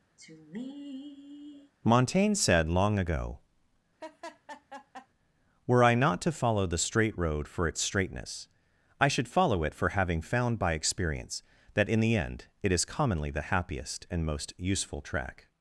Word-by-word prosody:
Montaigne 155 - +4
said 85 - +4
long 100 +4 +2
ago: 75 -10 -4 2.3
"Were 125 0 +5
I 120 0 +7
not 140 +5 +2
to 175 - 0
follow 115 -8 0
the 85 +1 -3
straight 110 +5 +1
road 75 -4 -3
for - - -3
its - - -2
straightness, - - -3 0.5
I 140 - +6
should 140 -3 0
follow 160 - +2
it 75 - -3
for - - 0
having 90 -5 -1
found 120 +4 -1
by 80 - +1
experience 75 -4 -2 0.3
that 105 -1 +3
in 110 0 +2
the 115 +1 +3
end 60 - -4 0.2
it 100 - 0
is 90 -2 +3
commonly 75 -2 -2
the 75 +1 -6
happiest 90 0 -4
and 85 -2 -4
most 75 -2 -5
useful 95 +1 -3
track." - - -8
95 Hz, 140 wpm, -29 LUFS, 80-120 Hz, 2.3 s, I